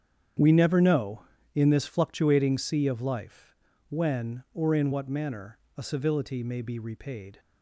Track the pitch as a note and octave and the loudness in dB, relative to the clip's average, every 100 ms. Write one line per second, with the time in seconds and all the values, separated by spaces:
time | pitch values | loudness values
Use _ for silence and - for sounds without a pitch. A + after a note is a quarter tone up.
0 | _ _ _ - D3+ D#3+ E3 F3+ F3+ D#3 | _ _ _ 2 6 6 6 6 4 4
1 | G2+ A2 _ _ _ C#3+ C#3+ D3 - - | 0 -10 _ _ _ 2 4 4 0 -2
2 | D#3 - D3+ C#3+ C3+ C3+ - D3+ C#3 A#2 | -4 0 2 4 2 -2 -2 -2 -2 -2
3 | C3 A#2+ - - _ _ _ _ _ D3 | -6 -6 -10 -20 _ _ _ _ _ -4
4 | E3 B2+ A#2 A#2+ - - D#3 D#3 C#3+ C#3 | -2 -2 -6 -8 -12 -4 0 2 0 -2
5 | C3+ C#3+ D3+ A2 G2 - _ - A#2+ C#3+ | -4 -6 -6 -8 -14 -20 _ -14 -8 -4
6 | D3+ D3+ C3 B2+ A#2+ B2 A#2+ A#2 A2+ A2+ | -2 -2 -4 -8 -6 -8 -8 -8 -10 -12
7 | C#3+ A#2 G2 - _ _ | -12 -12 -14 -20 _ _